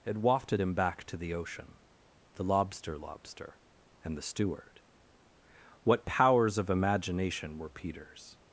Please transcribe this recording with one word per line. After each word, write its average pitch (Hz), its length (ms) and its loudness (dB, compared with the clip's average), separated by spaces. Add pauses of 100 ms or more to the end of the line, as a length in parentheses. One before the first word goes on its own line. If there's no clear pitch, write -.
It 104 140 -4
wafted 110 440 2
him 92 140 0
back 90 300 0
to - 120 -10
the 85 160 -6
ocean, 82 460 -8 (560)
the 98 100 -4
lobster 98 520 0
lobster, - 640 -14 (440)
and 78 140 -6
the 73 40 -8
steward. - 580 -4 (1040)
What 117 220 4
powers 120 520 4
of 98 120 0
imagination 92 880 0
were 78 120 -10
Peter's! - 720 -14 (140)